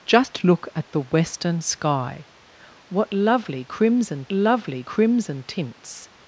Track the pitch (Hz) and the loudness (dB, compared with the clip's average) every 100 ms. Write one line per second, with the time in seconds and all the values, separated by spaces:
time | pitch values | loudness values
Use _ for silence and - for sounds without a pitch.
0 | - 233 269 - 180 170 - 165 - 156 | 4 4 4 2 4 4 0 -8 -4 -4
1 | 127 160 170 - 175 170 - - 156 139 | 0 0 0 -2 -4 -2 -4 -2 -2 0
2 | 123 - - - - - - - - 180 | -4 -10 -18 -20 -20 -20 -20 -20 -6 -4
3 | 214 196 208 247 208 135 127 - 226 247 | -2 0 2 0 -2 -10 -10 0 2 4
4 | 226 143 131 196 208 240 196 131 123 - | 0 -4 -4 0 2 2 -2 -8 -4 2
5 | 226 240 208 139 131 - 131 - - - | 4 2 0 -8 -8 -6 -6 -10 -16 -16
6 | - - | -18 -20